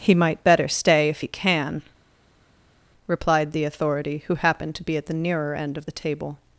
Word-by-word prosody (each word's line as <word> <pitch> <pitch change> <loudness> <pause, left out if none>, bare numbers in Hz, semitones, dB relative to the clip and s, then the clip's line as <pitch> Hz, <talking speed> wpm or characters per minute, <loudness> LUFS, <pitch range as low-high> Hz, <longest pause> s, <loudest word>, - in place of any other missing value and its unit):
"He 200 - +6
might 165 -2 +2
better 170 -4 +6
stay 150 -3 +4
if 150 - -5
he - - -6
can," 160 -6 0 1.2
replied 160 -3 +1
the 155 -1 -1
authority, 150 0 -3
who 180 - +1
happened 160 0 0
to - - -12
be 160 -2 -3
at 145 - -6
the 165 - -7
nearer 160 -3 -2
end 145 -2 -6
of 150 0 -11
the 160 - -9
table. 145 -1 -7
155 Hz, 190 wpm, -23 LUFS, 150-165 Hz, 1.2 s, He